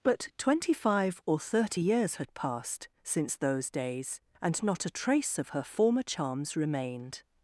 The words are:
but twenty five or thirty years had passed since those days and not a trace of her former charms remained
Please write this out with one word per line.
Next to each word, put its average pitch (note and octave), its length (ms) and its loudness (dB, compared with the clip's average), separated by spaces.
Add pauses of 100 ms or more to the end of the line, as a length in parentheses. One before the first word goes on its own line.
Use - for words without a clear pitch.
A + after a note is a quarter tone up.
but - 340 2
twenty D#4 360 2
five G3 520 2
or D#3 140 2
thirty A3 420 0
years G3+ 400 2
had - 180 -6
passed - 540 -6 (140)
since - 340 -2
those C3+ 340 0
days B2+ 500 -6 (200)
and E3+ 220 0
not G3+ 220 0
a E3+ 60 -2
trace - 480 0
of C#3+ 100 -4
her C#3+ 140 -2
former A#3 400 4
charms C#3 520 -4
remained B2+ 680 -2 (200)